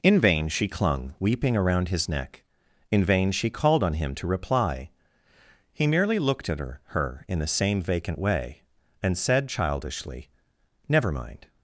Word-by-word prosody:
In 195 +2 +8
vain 80 - +4
she 85 +6 0
clung 70 -9 -2
weeping 120 +5 +1
around 90 -3 +2
his 90 -2 0
neck, 70 -6 -6 0.5
in 105 -3 +4
vain 95 0 +3
she 105 +4 0
called 155 +1 +3
on 85 -3 +1
him 75 -3 -3
to 85 +4 -6
reply. 95 - -1 0.8
He 150 - +1
merely 195 +8 +3
looked 135 -5 -1
at 80 -3 -3
her 65 -1 -9
her 65 -1 -4
in 90 -3 -2
the 75 - -3
same 100 +4 +1
vacant 85 -2 -3
way, 75 -10 -2 0.4
and 90 -2 0
said 130 +5 +2
childishly, 70 - -4 0.6
"Never 155 - +3
mind." 65 -4 -10
95 Hz, 165 wpm, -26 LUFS, 75-115 Hz, 0.8 s, In